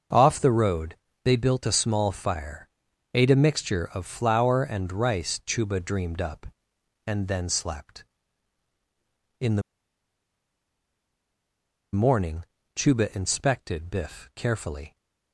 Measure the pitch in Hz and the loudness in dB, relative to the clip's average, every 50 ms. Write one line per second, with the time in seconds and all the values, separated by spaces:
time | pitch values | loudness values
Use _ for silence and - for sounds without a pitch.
0 | _ _ - 117 127 156 - - - 135 117 113 110 101 87 80 80 82 - _ | _ _ 4 6 6 6 4 2 2 2 4 4 2 2 2 -2 -4 -8 -12 _
1 | _ _ _ _ _ 127 127 120 117 131 127 127 - 113 95 - - 120 110 104 | _ _ _ _ _ 2 2 4 2 0 0 0 -2 -2 -2 0 0 0 0 2
2 | 104 101 - - - 101 90 78 73 73 76 - - _ _ _ _ _ _ _ | 0 0 -2 -2 -4 -4 -4 -4 -8 -10 -14 -16 -20 _ _ _ _ _ _ _
3 | _ _ - 123 127 127 139 135 143 156 147 - - - 110 85 85 - - 98 | _ _ 2 4 6 6 6 6 6 4 2 0 -4 -2 -2 -2 -2 -4 -8 -10
4 | 85 - - - 117 117 110 113 120 127 123 127 139 139 113 98 92 87 92 98 | -10 -10 -6 -2 0 2 2 4 4 2 2 0 0 -2 -4 -4 -4 -4 -2 -2
5 | 117 127 107 87 80 - - - _ - - - 113 98 101 92 90 - 101 98 | 0 0 0 -2 -4 -6 -8 -8 _ -6 -2 -2 -2 -2 -2 -4 -2 -2 -2 -2
6 | 90 85 82 82 90 76 76 - - - _ _ _ _ _ _ _ _ _ _ | -2 -4 -4 -4 -4 -6 -6 -10 -14 -18 _ _ _ _ _ _ _ _ _ _
7 | _ - 107 101 98 92 98 92 87 87 - - - 90 78 73 - _ _ - | _ -4 -2 -2 -2 -2 -2 -2 -2 -2 -4 -4 -4 -6 -8 -8 -12 _ _ -20
8 | - _ _ _ _ _ _ _ _ _ _ _ _ _ _ _ _ _ _ _ | -20 _ _ _ _ _ _ _ _ _ _ _ _ _ _ _ _ _ _ _
9 | _ _ _ _ _ _ _ _ 131 117 107 104 101 _ _ _ _ _ _ _ | _ _ _ _ _ _ _ _ -2 0 0 0 -2 _ _ _ _ _ _ _
10 | _ _ _ _ _ _ _ _ _ _ _ _ _ _ _ _ _ _ _ _ | _ _ _ _ _ _ _ _ _ _ _ _ _ _ _ _ _ _ _ _
11 | _ _ _ _ _ _ _ _ _ _ _ _ _ _ _ _ _ _ - 101 | _ _ _ _ _ _ _ _ _ _ _ _ _ _ _ _ _ _ -2 2
12 | 110 135 135 107 90 82 80 82 82 _ _ _ _ _ _ - - 147 135 113 | 2 4 4 2 0 -2 -4 -8 -10 _ _ _ _ _ _ 0 2 2 4 4
13 | 107 - - 101 92 - - - - 139 127 - _ - 92 78 82 87 - 98 | 0 0 0 -4 -2 -2 -4 0 0 0 0 0 _ -8 -6 -6 -6 -6 -4 -4
14 | 78 - - - - - _ - - 123 113 - - - 71 71 73 - _ _ | -6 -6 -10 -18 -20 -20 _ -6 -2 -2 -2 -2 -4 -10 -10 -10 -12 -16 _ _
15 | _ _ _ _ _ _ | _ _ _ _ _ _